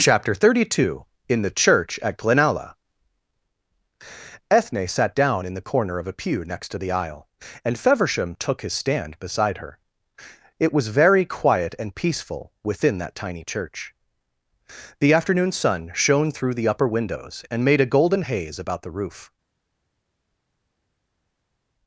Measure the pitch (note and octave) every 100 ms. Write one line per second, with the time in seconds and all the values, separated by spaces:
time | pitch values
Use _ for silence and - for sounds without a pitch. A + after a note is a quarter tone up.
0 | - A2 - G2 G#3 A#3+ A3 - G#2 C#2
1 | - _ - A#2+ G2 - - B2+ E2+ -
2 | A2 F#2+ A2 C3+ D3+ F2 - - _ _
3 | _ _ _ _ _ _ _ _ _ _
4 | - - - - _ A3+ - G#2+ F2+ -
5 | A2 - C#3 G2+ F#2 F#2 - C3 G2+ F2+
6 | F2 - F#3+ A2+ E2 F2 - G2+ F#2+ F2+
7 | E2+ D2 _ _ - - A#2 A#2+ B3 C4
8 | F3 - F2 E2+ - - F2+ - - C#3
9 | D#2 D#2+ F2+ - G#2+ F#2 D2 - _ _
10 | _ - - - _ _ D#3+ D3 A2 A2+
11 | E3+ G3 F3+ - C#3+ G2+ E2+ - G#2+ -
12 | F3 D3 - C#2+ B1+ _ G#2 G2 D3+ F#2+
13 | F2 - G2 F2 D#2 G#2+ E2+ - - _
14 | _ _ _ _ _ _ _ - - _
15 | C#3+ D#3 E3 F3+ F#3 - C3 F2+ E2 -
16 | - C#3+ D#3 - B2+ A#2+ A2 G#2 C3+ A2
17 | G#2+ C#2+ C2 - - A#2 B2+ C#3+ C3 C3+
18 | E3+ G3 E3 G#2+ D#2 D#2 F2+ F2+ F2 E2+
19 | F#2 - - _ _ _ _ _ _ _
20 | _ _ _ _ _ _ _ _ _ _
21 | _ _ _ _ _ _ _ _